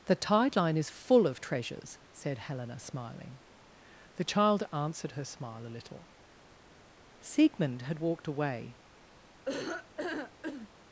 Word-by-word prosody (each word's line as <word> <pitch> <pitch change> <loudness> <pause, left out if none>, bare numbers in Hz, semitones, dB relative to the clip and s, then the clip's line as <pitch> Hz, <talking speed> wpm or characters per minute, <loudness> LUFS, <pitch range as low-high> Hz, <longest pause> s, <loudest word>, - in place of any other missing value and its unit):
"The 185 - +6
tide 225 +9 +4
line 165 -6 +4
is 155 - 0
full 250 -3 +6
of 130 - -4
treasures," 120 -3 -6
said 140 -2 -5
Helena, 125 -5 -8
smiling. 125 -5 -10 0.8
The 180 - -2
child 210 +4 +5
answered 155 +1 -3
her 145 - -6
smile 115 -3 -10
a - - -11
little. 115 0 -14 1.1
Siegmund 170 - +3
had 155 +4 -5
walked 165 +1 -2
away. 135 -5 -3
150 Hz, 115 wpm, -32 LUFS, 125-185 Hz, 1.1 s, The